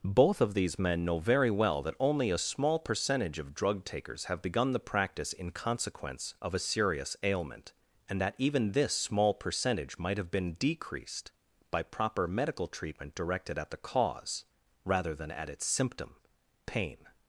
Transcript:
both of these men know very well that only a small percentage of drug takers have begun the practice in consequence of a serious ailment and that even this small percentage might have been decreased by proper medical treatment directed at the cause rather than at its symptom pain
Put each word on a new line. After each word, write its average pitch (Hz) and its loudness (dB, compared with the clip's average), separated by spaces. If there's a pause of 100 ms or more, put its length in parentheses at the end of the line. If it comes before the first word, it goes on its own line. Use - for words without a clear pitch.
both 123 8
of 104 2
these 92 2
men 87 2
know 85 2
very 120 4
well 98 2
that 80 -2
only 135 2
a 85 2
small 151 0
percentage 110 -2
of 71 -8
drug 98 0
takers - -8
have - -4
begun 117 2
the 127 0
practice - -2
in 87 -6
consequence - -6
of 90 -4
a 92 0
serious 85 0
ailment 85 -2 (360)
and 98 -2
that 95 0
even 131 2
this 127 2
small 104 4
percentage 87 -2
might 92 -2
have 95 -4
been 90 0
decreased - -4 (380)
by 85 0
proper 104 -2
medical 107 -2
treatment 78 -10
directed 87 -4
at 76 -8
the 78 -8
cause - -2 (400)
rather 90 0
than 76 -8
at 76 -8
its - -8
symptom - -2 (500)
pain 92 -4 (300)